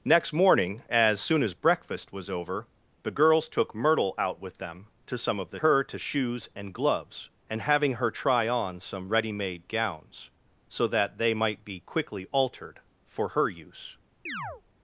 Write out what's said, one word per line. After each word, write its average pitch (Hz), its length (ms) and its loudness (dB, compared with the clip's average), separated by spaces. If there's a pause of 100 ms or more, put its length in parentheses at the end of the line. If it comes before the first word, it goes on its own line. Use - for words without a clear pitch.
Next 156 300 4
morning, 127 560 4
as 110 320 4
soon 156 220 2
as 98 100 -2
breakfast - 580 -2
was 98 160 -8
over, 92 400 -6 (360)
the 110 80 -4
girls 156 360 4
took - 280 0
Myrtle 123 420 2
out 92 240 0
with 92 160 -10
them 90 300 -10 (180)
to - 100 -6
some 113 240 -2
of 92 120 -6
the 98 80 -10
her 139 280 2
to - 140 -8
shoes 120 580 -2
and 101 180 -8
gloves 113 580 -4 (180)
and 110 120 -4
having 143 340 2
her 120 140 0
try 120 380 0
on 104 320 -2
some 92 300 -8
ready 110 240 0
made 92 340 -6
gowns 101 640 -6 (380)
so - 180 0
that 104 300 0
they 113 160 2
might 110 320 -2
be 95 160 -10
quickly 104 500 -6
altered 123 480 -2 (240)
for - 260 -4
her 143 200 0
use. 85 480 -14 (880)